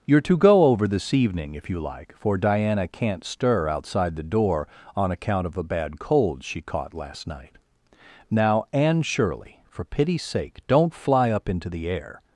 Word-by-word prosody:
You're 145 +2 +6
to 180 - +3
go 200 0 +8
over 115 -6 +4
this 100 +3 -3
evening 90 - 0
if 75 - -13
you 90 -3 -4
like 75 - -10
for 105 -2 -1
Diana 105 -1 +1
can't 100 0 -4
stir 120 - 0
outside 80 +3 -2
the 80 - -8
door 95 -3 0 0.3
on 100 -2 0
account 90 +1 -3
of 85 -1 -8
a 90 - -3
bad 80 -2 -5
cold - - +1
she - - -7
caught - - -7
last - - -12
night. - - -12 0.8
Now, 110 0 +2
Anne 155 +3 +3
Shirley, - - -3
for - - -10
pity's 160 +3 -1
sake - - -6
don't 160 +5 +4
fly 130 -3 +2
up 105 -2 -2
into 90 -3 -4
the 85 -1 -7
air." 90 +1 -7
105 Hz, 185 wpm, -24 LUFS, 85-130 Hz, 0.8 s, go